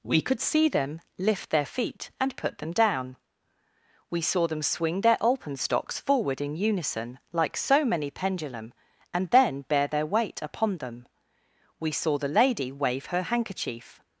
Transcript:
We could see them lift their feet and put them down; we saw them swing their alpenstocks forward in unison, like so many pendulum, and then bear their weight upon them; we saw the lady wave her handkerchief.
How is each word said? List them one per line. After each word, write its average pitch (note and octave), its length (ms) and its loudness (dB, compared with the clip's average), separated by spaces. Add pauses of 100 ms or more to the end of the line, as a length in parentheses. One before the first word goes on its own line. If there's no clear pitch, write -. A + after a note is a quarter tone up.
We F#3 180 2
could - 200 -2
see D#4 260 2
them D#3 340 -2 (160)
lift G3 340 -2
their D3 140 2
feet - 440 -6 (100)
and C4 160 -2
put - 220 -4
them D#3 140 -6
down; C3 460 0 (920)
we E3+ 120 -2
saw E3+ 260 2
them D#3 140 -2
swing E3 400 0
their A3+ 200 4
alpenstocks - 800 -2
forward G3 400 2
in C#3+ 140 -4
unison, D#3+ 640 -2 (120)
like E3 240 0
so D4 300 2
many D#3+ 240 0
pendulum, C#3 640 -4 (400)
and F#3 160 -2
then F3+ 320 6
bear C#3+ 260 2
their D3+ 180 0
weight G3+ 360 -2
upon F#3 380 -2
them; B2 280 -10 (720)
we D#3+ 120 0
saw D3 260 0
the C#3 100 -2
lady F3 440 2
wave C3+ 360 -2
her F3+ 140 -2
handkerchief. F3 800 -6 (180)